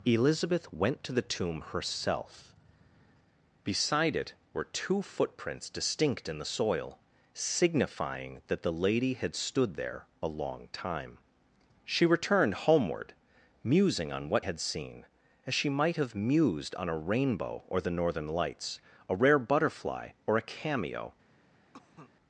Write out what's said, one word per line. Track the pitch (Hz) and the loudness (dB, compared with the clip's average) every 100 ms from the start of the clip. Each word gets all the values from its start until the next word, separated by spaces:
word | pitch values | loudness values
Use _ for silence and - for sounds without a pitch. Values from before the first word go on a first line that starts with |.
Elizabeth | 123 113 131 156 85 87 - | 4 4 4 2 0 -2 -4
went | 78 98 147 | 0 0 0
to | - | -2
the | 123 | -2
tomb | - - 87 80 | -2 -2 -2 -4
herself; | - 90 - - - 71 - - - _ _ _ _ _ _ _ _ _ _ _ | -6 -6 -4 -2 0 -2 -4 -16 -20 _ _ _ _ _ _ _ _ _ _ _
beside | - 95 - 151 160 | -4 -2 0 2 2
it | 85 69 - _ | 0 -6 -12 _
were | - | -6
two | 76 - - 196 | -6 -6 -2 -2
footprints | - - - - - 67 - | -2 -2 -2 -2 -10 -10 -10
distinct | - - - 151 113 - | -6 -6 0 0 0 -6
in | 76 | -8
the | 73 | -6
soil, | - 107 82 65 - _ _ _ | -2 0 0 -4 -14 _ _ _
signifying | - - - 175 160 92 - 73 65 65 65 - | -8 -6 0 2 2 0 -2 -4 -4 -10 -14 -4
that | 87 | -2
the | 90 | 0
lady | 82 92 117 131 | 2 2 2 0
had | 123 95 | -2 -4
stood | - - 139 120 | -4 -2 0 0
there | 67 62 62 - _ | -2 -6 -8 -16 _
a | 82 | -6
long | 78 71 62 60 | -4 -6 -6 -12
time. | - 92 80 64 60 _ _ _ _ _ _ | -8 -4 -4 -6 -16 _ _ _ _ _ _
She | - - 170 | -6 2 4
returned | 165 - 202 131 90 | 4 4 4 4 2
homeward, | - 160 95 55 - - _ _ _ _ | 6 6 6 -4 -10 -18 _ _ _ _
musing | 110 165 196 95 78 | 2 4 4 2 -4
on | 69 73 | -6 0
what | 110 | 0
had | 101 80 | 0 -4
seen, | - 85 65 60 - _ _ _ - | -4 -6 -8 -14 -20 _ _ _ -4
as | |
she | - 147 | -2 0
might | 139 160 | 2 0
have | 170 131 | 0 -2
mused | 101 110 151 143 78 67 | 0 2 6 4 2 -4
on | - 90 | -6 -2
a | 80 | -2
rainbow | 80 113 139 104 62 58 - | 0 2 2 0 -2 -6 -2
or | 92 | 0
the | 90 | 0
Northern | 87 85 82 76 | 2 0 0 -2
Lights, | 82 76 - - - - - - | -2 -2 -4 -10 -12 -16 -20 -4
a | |
rare | 95 131 147 | 4 6 6
butterfly | 113 143 156 - - 64 57 _ - | 4 2 2 -2 -6 -6 -10 _ 0
or | 107 | 0
a | |
cameo. | - - 156 139 76 60 57 _ _ _ _ _ _ - _ - 151 _ | 0 -8 -4 -2 -2 -6 -10 _ _ _ _ _ _ -20 _ -20 -20 _